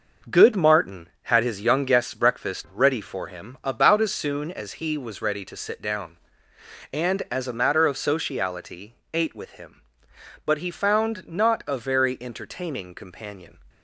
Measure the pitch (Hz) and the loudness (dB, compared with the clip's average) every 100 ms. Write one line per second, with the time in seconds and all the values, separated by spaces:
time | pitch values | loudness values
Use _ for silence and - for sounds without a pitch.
0 | _ _ - 170 226 214 156 156 - 95 | _ _ 0 8 8 8 6 6 4 -12
1 | 82 _ - 117 120 101 107 135 131 123 | -16 _ 2 2 2 0 2 2 4 2
2 | - 104 120 - 101 92 - 95 135 127 | 2 2 2 2 -6 -6 -10 2 2 2
3 | - 95 85 90 101 131 135 117 143 208 | -6 -8 -8 -10 -14 -6 -6 4 4 4
4 | 214 - 147 143 147 - 104 - 160 151 | 2 -2 -2 -4 -6 -8 -10 -8 -6 -4
5 | 123 101 107 101 95 101 - 101 104 104 | -6 -4 -4 -4 -8 -10 -10 -6 -4 -6
6 | 85 82 _ _ _ _ - - - 147 | -6 -14 _ _ _ _ -20 -20 -8 -4
7 | 175 190 - 131 127 117 131 156 160 135 | -2 -2 -2 -4 -4 0 0 2 2 0
8 | - 160 - 127 95 90 - 87 104 _ | -2 -2 -4 -4 -4 -4 -10 -16 -16 _
9 | _ 165 165 110 95 - 82 - _ _ | _ -4 -4 -6 -14 -14 -20 -20 _ _
10 | _ - - - - 151 175 - 202 214 | _ -20 -20 -10 -2 -2 -2 -2 2 2
11 | 226 208 175 165 165 226 - 135 131 131 | 0 -4 -8 0 0 0 -4 -4 0 2
12 | 127 127 123 113 107 - 180 123 90 87 | 2 0 -8 -10 -12 -8 -6 -6 -10 -14
13 | 92 - 104 101 85 82 - _ | -14 -12 -12 -12 -18 -20 -20 _